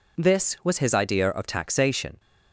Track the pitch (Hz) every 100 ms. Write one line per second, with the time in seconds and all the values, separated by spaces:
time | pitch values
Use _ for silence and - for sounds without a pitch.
0 | _ - 170 190 - - 175 180 127 104
1 | 101 98 95 - - 90 80 - 135 127
2 | 67 - _ _ _